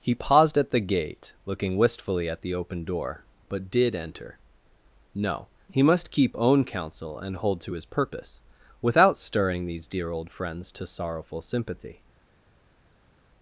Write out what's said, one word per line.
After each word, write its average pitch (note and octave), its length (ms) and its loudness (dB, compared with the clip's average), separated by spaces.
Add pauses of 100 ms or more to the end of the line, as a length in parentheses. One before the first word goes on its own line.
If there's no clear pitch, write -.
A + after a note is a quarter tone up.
He A#2+ 140 0
paused D3+ 420 6
at C#3+ 140 2
the B2 80 2
gate, F2+ 540 -2 (120)
looking F#2+ 320 -2
wistfully F#2+ 500 2
at E2 140 -4
the F2 140 -4
open F2 280 -6
door, D#2+ 420 -6 (240)
but F#2+ 200 -6
did A#2+ 240 2
enter. D#2+ 460 -10 (760)
No, G2+ 360 -2 (220)
he C3+ 120 2
must E3 260 4
keep C3+ 240 2
own C3 320 4
counsel D#2+ 540 -8
and F#2+ 160 -8
hold F#2+ 260 0
to - 120 -8
his E2 120 -8
purpose, - 560 -6 (400)
without D#3+ 380 6
stirring F2+ 480 0
these E2+ 220 -6
dear F2 220 -4
old E2 200 -6
friends F2 420 -8
to - 140 -10
sorrowful E2 560 -6
sympathy. - 600 -6 (1400)